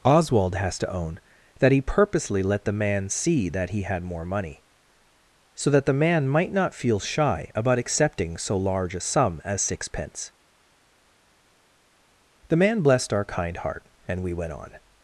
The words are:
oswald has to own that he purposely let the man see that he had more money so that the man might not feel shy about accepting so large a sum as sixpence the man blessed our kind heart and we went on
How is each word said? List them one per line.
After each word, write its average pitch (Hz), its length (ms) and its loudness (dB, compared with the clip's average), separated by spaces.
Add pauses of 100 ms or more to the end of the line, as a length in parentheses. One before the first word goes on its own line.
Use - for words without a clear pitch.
oswald 127 520 4
has 92 240 -2
to - 120 -2
own 82 280 -4 (400)
that 131 120 6
he 135 100 4
purposely 151 600 0
let 98 240 0
the 107 60 0
man 101 360 -2
see 123 420 0
that 87 200 -4
he 101 140 -4
had 90 200 -4
more 85 220 -8
money 92 380 -6 (920)
so - 160 -2
that 139 160 4
the 143 80 4
man 151 340 2
might 147 240 0
not 190 220 0
feel 113 260 0
shy 104 540 -2
about 123 240 2
accepting 98 600 -2
so - 200 -4
large 95 380 -2
a 87 40 -6
sum 98 460 0
as 98 160 -2
sixpence - 720 -6 (2250)
the 160 80 2
man 208 240 4
blessed 135 320 4
our 101 140 0
kind 87 320 -4
heart - 280 -6 (220)
and 92 160 -2
we 90 100 -2
went 85 180 -4
on - 200 -14 (320)